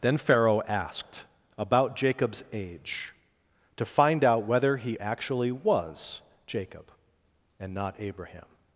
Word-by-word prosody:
Then 125 +5 +3
Pharaoh 115 -6 +5
asked 105 -5 -5 0.3
about 125 +6 +3
Jacob's 130 -5 0
age, 90 -8 -7 0.6
to - - -3
find 150 0 +5
out 115 -2 +5
whether 125 +5 +3
he 120 -3 -6
actually 120 +4 -2
was 130 +1 -1 0.3
Jacob, - - -8 0.7
and 95 0 -10
not 100 -1 -5
Abraham. 100 -2 -11
115 Hz, 115 wpm, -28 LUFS, 105-130 Hz, 0.7 s, Pharaoh